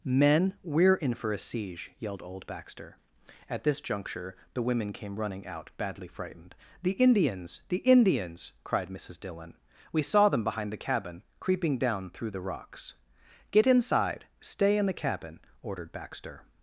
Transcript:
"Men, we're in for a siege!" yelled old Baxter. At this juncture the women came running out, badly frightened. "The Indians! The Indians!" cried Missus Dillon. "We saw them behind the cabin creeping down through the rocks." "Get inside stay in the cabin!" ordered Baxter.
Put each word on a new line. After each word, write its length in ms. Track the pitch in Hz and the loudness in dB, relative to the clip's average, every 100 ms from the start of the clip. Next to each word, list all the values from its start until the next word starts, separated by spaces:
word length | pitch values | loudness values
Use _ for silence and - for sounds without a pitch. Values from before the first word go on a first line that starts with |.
"Men, 520 | 135 131 143 156 185 - | 2 4 6 4 2 -2
we're 320 | 175 151 185 | -2 4 4
in 180 | 185 139 | 4 0
for 180 | 113 110 | -2 -2
a 60 | 104 | -4
siege!" 520 | - 117 101 85 - _ | -4 -4 -4 -8 -14 _
yelled 240 | 107 101 | -8 -6
old 240 | 90 92 - | -10 -10 -10
Baxter. 520 | 90 - - 82 - _ _ - - - | -12 -12 -14 -16 -18 _ _ -20 -20 -8
At 160 | 120 | -2
this 160 | 151 139 | 0 -2
juncture 560 | - 101 98 92 90 - _ | -4 -4 -4 -8 -8 -12 _
the 100 | - | -2
women 300 | 120 120 104 | 0 0 -2
came 260 | 98 104 101 | -6 -8 -4
running 260 | 107 98 | -4 -6
out, 260 | 98 85 78 - | -8 -10 -12 -6
badly 300 | 101 92 90 | -6 -6 -12
frightened. 480 | - 87 85 87 - - - | -10 -10 -10 -18 -20 -20 -4
"The 100 | 185 | -4
Indians! 720 | 196 254 214 143 95 85 - _ | 4 6 6 4 0 -10 -12 _
The 120 | 185 | 0
Indians!" 720 | 247 254 202 127 87 82 - _ | 6 8 8 4 -2 -8 -12 _
cried 260 | - 107 90 | -2 -2 -2
Missus 280 | 95 - - | -8 -8 -10
Dillon. 380 | 95 82 82 - _ _ - | -10 -10 -14 -16 _ _ -4
"We 120 | 156 | -2
saw 260 | 147 208 202 | 2 4 6
them 160 | 139 | 4
behind 260 | 107 110 107 | 0 -2 -4
the 140 | 104 | -6
cabin 380 | - 123 95 87 _ _ | -2 -2 -2 -12 _ _
creeping 380 | - 185 165 127 | -2 0 0 0
down 320 | 123 104 92 | 0 -2 -6
through 200 | - 113 | -6 -6
the 80 | 95 | -4
rocks." 540 | 92 76 - - - - _ _ _ - _ | -6 -8 -10 -10 -10 -10 _ _ _ -20 _
"Get 160 | 208 233 | 4 6
inside 580 | 254 233 127 95 - - _ | 4 4 2 2 -4 -14 _
stay 380 | - - 202 208 | -12 2 2 4
in 80 | |
the 80 | 202 | 0
cabin!" 480 | 185 139 95 82 85 - - | -2 -4 -4 -8 -14 -20 -12
ordered 280 | 120 87 85 | -8 -8 -8
Baxter. 540 | 90 78 - 80 71 - _ | -10 -12 -12 -12 -14 -20 _